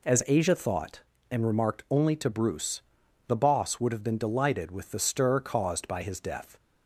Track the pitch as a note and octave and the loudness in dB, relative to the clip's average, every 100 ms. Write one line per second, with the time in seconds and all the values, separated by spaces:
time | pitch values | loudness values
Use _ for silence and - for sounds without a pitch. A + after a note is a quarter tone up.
0 | D#3+ B2 - D3 E3 E3+ - F2+ D2 - | 4 2 4 4 4 2 0 -2 -4 -14
1 | _ _ _ A#2+ A2+ G#2+ A2+ - - C#3 | _ _ _ -2 0 2 0 -2 0 2
2 | D#3 D#3 C3 A2 A2+ D2+ - - _ _ | 2 2 -2 0 0 0 -6 -8 _ _
3 | _ _ - A#2 C#3+ C#3 G2 - A#2+ A2+ | _ _ -2 2 4 2 0 -2 -2 -2
4 | A2 A2 A2 A#2+ C#3+ A#2+ F2 F#2 - G#2 | -4 -2 0 0 0 0 -6 -10 -8 -4
5 | - - B2+ C3 - A#2+ F#2 E2+ - F2+ | -2 2 2 2 0 -2 0 -4 -6 -6
6 | F#2 F#2 F#2 D2+ - - _ _ | -6 -6 -8 -8 -12 -20 _ _